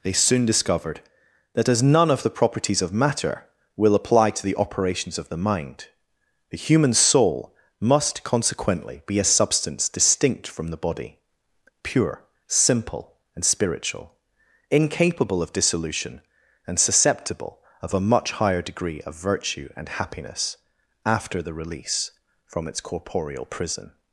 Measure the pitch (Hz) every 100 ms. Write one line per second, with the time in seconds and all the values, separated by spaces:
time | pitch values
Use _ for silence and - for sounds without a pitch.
0 | 95 95 - 127 117 110 - 85 80 76
1 | _ _ _ _ _ - 117 117 135 156
2 | 165 131 117 - 117 - - 98 87 101
3 | 143 - 76 - _ _ _ - 104 104
4 | - 117 107 - 98 92 101 - 92 90
5 | - 85 80 82 101 98 69 - - _
6 | _ _ _ _ _ - - 156 143 113
7 | - 143 101 65 - _ _ _ 110 147
8 | - - - 120 - - - 90 55 69
9 | - 101 95 - 104 - 87 71 - 104
10 | - - 139 107 - - 82 80 85 80
11 | 65 _ _ _ _ _ _ _ - 127
12 | 90 - _ _ _ - - 120 - -
13 | - _ _ - - - 95 76 - -
14 | - _ _ _ _ _ _ 147 156 -
15 | 175 - 117 92 82 - - 85 80 73
16 | - 60 _ _ _ _ - 90 - -
17 | 147 - - 80 50 - _ _ 92 95
18 | 101 120 - - 104 90 82 - 87 76
19 | - 78 95 98 - - 67 - 82 -
20 | - - 64 - - - _ _ _ _
21 | 110 110 - 92 85 80 80 78 73 -
22 | - _ _ _ _ - 80 - - 90
23 | - 92 76 65 60 - 85 - - _
24 | _